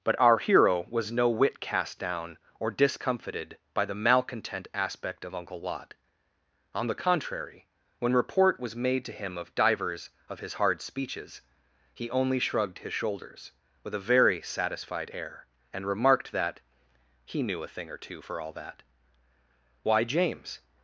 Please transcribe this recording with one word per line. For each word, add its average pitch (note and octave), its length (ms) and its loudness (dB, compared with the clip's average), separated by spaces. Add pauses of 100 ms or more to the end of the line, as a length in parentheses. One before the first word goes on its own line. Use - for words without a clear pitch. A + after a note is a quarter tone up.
But - 160 2
our A#2+ 180 8
hero A2 520 4
was A2+ 220 -2
no A#2+ 180 2
whit A#2 300 2
cast - 400 -4
down E2+ 380 -6 (220)
or A2 120 0
discomfited G2+ 840 -2 (160)
by G#2 120 2
the G2 100 -6
malcontent A2+ 800 0
aspect F#2+ 520 -6
of F2+ 100 -8
Uncle F2 260 -8
Lot. F2 320 -8 (800)
On A2+ 140 -2
the A2 80 -2
contrary, F2 720 -2 (320)
when B2 140 2
report F#3 460 4
was A2+ 160 -6
made B2+ 300 -2
to A#2+ 60 -8
him F#2+ 260 -6
of F2 160 -8
divers G2 560 2 (200)
of F#2+ 100 -8
his F#2+ 160 -10
hard F#2+ 260 2
speeches, - 640 -8 (520)
he A#2 160 -6
only C3 300 2
shrugged G#2 400 -2
his F#2+ 140 -8
shoulders, - 580 -6 (300)
with G2+ 120 -8
a G2+ 60 -2
very G#2 420 4
satisfied F2 720 -6
air, E2+ 320 -10 (280)
and G2 140 -6
remarked B2 460 2
that F2 260 -2 (680)
"he D3+ 160 -6
knew F#2 220 -2
a D#2 80 -10
thing E2+ 180 -10
or D2+ 80 -12
two E2 240 -12
for E2+ 200 -8
all D#2+ 100 -8
that." D#2 320 -12 (1000)
"Why, A2 200 4
James B2 560 -2 (240)